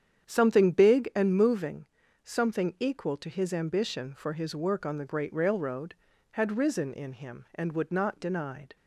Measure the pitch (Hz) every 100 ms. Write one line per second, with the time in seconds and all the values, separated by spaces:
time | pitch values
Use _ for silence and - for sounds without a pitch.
0 | _ _ - - 226 214 190 160 202 262
1 | 240 202 196 185 226 220 151 147 156 _
2 | _ _ - - 233 214 185 - 262 269
3 | 165 139 165 190 185 175 160 180 220 -
4 | 131 139 151 156 160 151 175 196 151 147
5 | 135 151 147 156 175 208 139 127 165 -
6 | _ _ _ - 214 214 294 220 139 127
7 | 139 127 135 131 - - 170 160 151 180
8 | 202 - 175 180 143 135 139 -